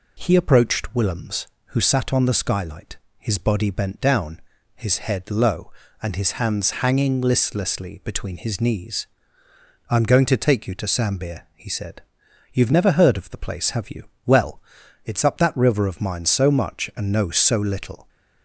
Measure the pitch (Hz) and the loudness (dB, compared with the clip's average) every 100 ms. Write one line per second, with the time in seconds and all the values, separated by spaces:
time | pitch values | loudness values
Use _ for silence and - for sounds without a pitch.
0 | _ - - 180 - 127 120 - - 123 | _ -10 2 2 6 4 4 -2 -4 -2
1 | 104 85 98 - - _ _ 120 - 135 | -2 -4 -8 -10 -10 _ _ 0 2 2
2 | - 131 127 120 - 101 85 76 _ - | 0 0 2 2 0 -4 -4 -12 _ -20
3 | _ _ - 101 - 104 104 95 98 - | _ _ -4 -2 0 0 0 -2 -6 -2
4 | 131 123 78 80 - _ _ - 104 - | 0 0 -4 -12 -18 _ _ -10 -4 -4
5 | - 95 - 104 117 82 - - - _ | -2 -6 -4 0 0 -2 -10 -20 -20 _
6 | 110 92 98 - 117 104 95 - 127 131 | -6 -2 -4 -2 -2 0 -2 0 0 0
7 | 139 131 127 123 - 104 92 - 92 87 | 0 0 2 4 4 0 -4 -4 -8 -10
8 | - - 98 87 113 101 117 104 98 - | -6 -4 -6 -6 -6 -2 -2 -2 -6 -10
9 | - _ _ _ _ _ _ _ _ 117 | -10 _ _ _ _ _ _ _ _ 0
10 | 110 127 131 131 - 127 - 92 104 - | 4 4 4 2 2 0 -2 -6 0 0
11 | 107 95 90 82 _ _ 101 - 85 - | 0 -4 -8 -12 _ _ -8 -6 -8 -14
12 | _ _ _ _ _ 127 117 156 190 151 | _ _ _ _ _ 0 2 4 2 4
13 | 165 101 - - - 85 - 120 - - | 4 2 -8 -10 -8 -4 -4 -4 -8 -14
14 | - _ - 127 76 - _ - - _ | -16 _ 2 2 2 -12 _ -20 -20 _
15 | - 107 147 - 170 - 123 104 101 90 | -4 0 0 2 -2 4 2 4 -2 -2
16 | 101 87 82 - 139 139 90 - - - | -4 -2 0 2 4 2 -2 -6 -10 -6
17 | 101 107 92 - - 110 104 95 - - | -2 0 0 2 2 2 -2 -4 -8 -16
18 | - _ _ _ | -18 _ _ _